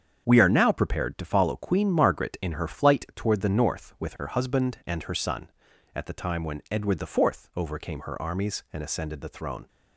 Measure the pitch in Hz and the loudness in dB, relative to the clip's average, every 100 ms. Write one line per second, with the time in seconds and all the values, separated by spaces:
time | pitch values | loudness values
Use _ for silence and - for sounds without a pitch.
0 | _ _ - 120 90 127 233 - 95 82 | _ _ 6 8 8 6 4 2 0 0
1 | 64 - - 101 87 65 - 185 208 165 | -2 -6 0 2 2 0 0 0 2 4
2 | 117 - - - 90 78 82 - 143 143 | 4 2 -4 -4 -6 -4 -6 2 4 4
3 | - - 117 107 98 104 110 - - _ | -2 -4 0 2 2 2 2 0 -12 _
4 | 87 - 73 - 127 131 127 123 - 85 | -8 -6 -4 -4 -2 -2 -2 -4 -6 -6
5 | - 87 - 58 - _ _ _ _ - | -4 -4 -4 -6 -10 _ _ _ _ -10
6 | - 80 90 85 80 76 - 107 104 92 | -8 -6 -4 -2 -2 -6 -4 -4 0 -2
7 | 85 - - - _ - 78 76 - 76 | -2 0 0 0 _ -6 -6 -6 -6 -8
8 | - - 82 90 104 - _ 80 73 - | -8 -6 -4 -2 -4 -6 _ -10 -8 -6
9 | 78 73 76 - 76 57 52 _ _ | -6 -8 -12 -10 -8 -8 -12 _ _